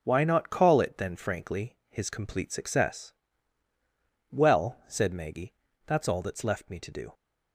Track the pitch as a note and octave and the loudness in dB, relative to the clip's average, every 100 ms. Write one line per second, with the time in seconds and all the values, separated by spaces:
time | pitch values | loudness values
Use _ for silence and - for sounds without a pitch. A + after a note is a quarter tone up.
0 | - C3 D#3 E3 - - F3+ C#3+ F2+ - | 2 2 4 2 0 4 8 8 4 -2
1 | F#2+ E2+ - F2 - F#2 A2 _ _ - | -8 -6 -6 -6 -4 -6 -6 _ _ -8
2 | G2+ - G#2 F#2+ - - - C#3 G#2 - | -6 -6 -6 -6 -6 -8 -2 0 0 -2
3 | - _ _ _ _ _ _ _ _ _ | -20 _ _ _ _ _ _ _ _ _
4 | _ _ _ C3 D3+ F#2+ G2 - _ - | _ _ _ 2 4 4 0 -8 _ -2
5 | G2 F2+ D#2 D#2+ F2 _ _ _ - D3+ | -2 -2 -10 -10 -12 _ _ _ -4 -2
6 | - F2+ F#2+ - A2+ G2 - E2+ - D2 | 0 -2 -4 -4 -4 -4 -6 -14 -10 -12
7 | A1 - _ _ _ | -12 -16 _ _ _